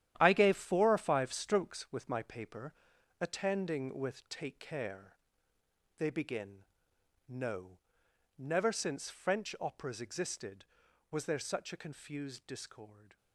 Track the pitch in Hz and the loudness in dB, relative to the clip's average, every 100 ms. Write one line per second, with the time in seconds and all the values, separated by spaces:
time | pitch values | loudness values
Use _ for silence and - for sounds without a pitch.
0 | _ - 170 196 202 - - 180 220 208 | _ 6 6 10 6 6 0 4 6 6
1 | - 143 131 - - 208 - - - 127 | 4 2 2 -4 2 2 2 -10 -6 -8
2 | - 120 - 120 107 110 139 _ _ _ | -2 -4 -2 -8 -8 -8 -10 _ _ _
3 | _ _ 175 - 196 196 185 151 131 - | _ _ -6 0 0 0 0 -2 -2 -2
4 | 131 - _ - 143 - - 151 110 98 | -4 -4 _ -8 -8 -8 -8 -4 -4 -6
5 | 98 _ _ _ _ _ _ _ _ _ | -14 _ _ _ _ _ _ _ _ _
6 | 156 147 - 117 101 98 98 _ _ _ | -2 -2 -4 -4 -6 -14 _ _ _ _
7 | _ _ - 127 123 98 92 90 _ _ | _ _ -10 -4 -2 -2 -8 -20 _ _
8 | _ _ _ - 135 170 220 208 175 139 | _ _ _ -12 0 2 2 2 -2 -2
9 | - - - 208 208 - 151 - 135 110 | -8 -2 0 2 0 -4 -6 -4 -8 -6
10 | 117 - 180 - 104 98 - _ _ _ | -6 -4 -4 -4 -8 -12 -20 _ _ _
11 | _ 156 156 147 - 190 - 180 160 - | _ -4 -2 -2 0 -4 -4 -10 -10 -12
12 | - 143 143 123 - 127 - - 107 104 | -8 -6 -6 -8 -10 -10 -10 -14 -18 -18
13 | 104 - _ | -20 -20 _